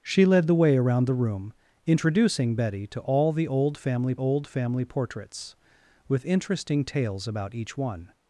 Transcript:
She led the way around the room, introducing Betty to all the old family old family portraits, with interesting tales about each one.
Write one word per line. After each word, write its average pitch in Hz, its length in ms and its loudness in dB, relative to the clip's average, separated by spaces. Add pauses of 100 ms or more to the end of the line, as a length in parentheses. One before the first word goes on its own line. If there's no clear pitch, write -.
She - 220 4
led 185 220 4
the 170 80 4
way 156 220 6
around 123 280 2
the 131 80 0
room, 107 400 -4 (320)
introducing 160 680 2
Betty 104 320 -4
to - 140 -10
all 147 320 0
the 160 140 -2
old 139 300 0
family 127 400 -2
old 135 300 -2
family 123 380 -2
portraits, - 720 -8 (500)
with 135 180 0
interesting 160 600 -2
tales 104 420 -4
about 107 280 -6
each 113 220 -8
one. 101 340 -8 (180)